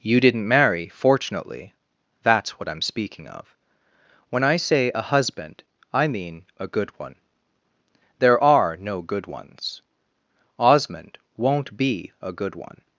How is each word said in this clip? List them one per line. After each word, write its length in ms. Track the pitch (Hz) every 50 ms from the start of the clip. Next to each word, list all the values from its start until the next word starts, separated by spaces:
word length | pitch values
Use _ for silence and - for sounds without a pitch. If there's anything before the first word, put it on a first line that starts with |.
| -
"You 160 | 110 117 123
didn't 280 | 127 123 117 117 104
marry 420 | 104 123 143 143 117 90 85 85 87
fortunately; 840 | - - - 131 135 131 - - 104 87 - - 58 64 80 - _ _ _ _ _ _ _ _ _ _ _
that's 360 | 120 113 104 - - - -
what 80 | -
I'm 140 | 87 78 80
speaking 460 | - - _ 113 107 95 - - 78
of. 260 | 64 - - - _ _ _ _ _ _ _ _ _ _ _ _ _ _ _ _ _
When 140 | - 127 131
I 140 | 139 160
say 340 | 175 - - 160 139 127 123 -
a 60 | -
husband 640 | 110 - 143 139 131 - _ - 80 78 - - _ _ _ _ _ _ -
I 140 | 127 151
mean 380 | 156 127 101 90 85 82 82 87 _ _
a 100 | _ 98
good 300 | 92 - 110 101 - _
one." 180 | _ 73 65 67 _ _ _ _ _ _ _ _ _ _ _ _ _ _ _ _ _ _ _ _ _
"There 220 | 123 123 123 117
are 340 | 143 147 147 131 98 85 82
no 260 | 85 98 104 101 90
good 240 | 85 - 101 101 87
ones. 560 | - 73 60 50 - - - - - - - _ _ _ _ _ _ _ _ _ _ _ _ _ _ _
Osmond 600 | - 117 123 143 147 - - 87 80 78 - - _ _ _ _
won't 400 | - 117 131 143 143 139 - 107
be 360 | 104 131 135 117 85 82 - _ _
a 100 | - 92
good 240 | 90 - 101 98 -
one." 260 | 85 - - - _ _ _ _